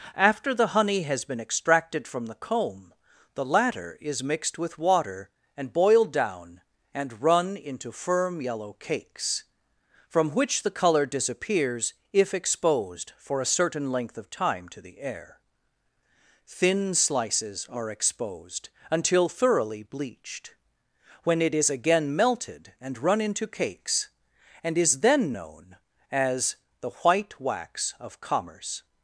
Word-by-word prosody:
After 215 +7 +4
the 235 -2 +4
honey 200 -2 +2
has 140 -4 -2
been 130 -4 -6
extracted 165 +6 +2
from 125 -3 -7
the 110 -1 -11
comb 100 - -4 0.4
the 140 - -3
latter 205 - +1
is 145 -3 -4
mixed 150 +4 -2
with 165 -1 -6
water 160 - +1 0.3
and 135 -2 -8
boiled 215 +6 +6
down 90 -2 -3 0.3
and 135 -5 -7
run 175 +5 +4
into 130 -9 -10
firm 180 +6 -1
yellow 110 -5 -6
cakes, - - -4 0.7
from 160 -2 +2
which 270 +5 +1
the 210 - -1
color 165 -6 +4
disappears 125 - -1 0.2
if 195 0 +4
exposed 150 - 0
for 135 -1 -4
a 125 - +1
certain 155 -6 +1
length 125 -3 -4
of - - -13
time 90 -1 -2
to - - -16
the - - -20
air. - - -10 1.1
Thin 190 0 +1
slices 110 - +2
are 115 -3 -6
exposed 90 -3 -3 0.2
until 170 +2 +3
thoroughly 110 - +1
bleached, 135 +3 -10 0.7
when 165 -1 +2
it 160 - +1
is 150 -1 +5
again 145 +2 +2
melted 245 +6 0
and 130 -1 -8
run 185 - +2
into 215 +1 -2
cakes, 445 - -2 0.5
and 165 +1 -1
is 160 -6 +5
then 260 +1 +5
known 80 +3 -12 0.3
as 130 -1 +1 0.2
the - - -7
white 190 +4 +2
wax 420 -1 -4
of - - -15
commerce. - - -4
155 Hz, 135 wpm, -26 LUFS, 125-190 Hz, 1.1 s, boiled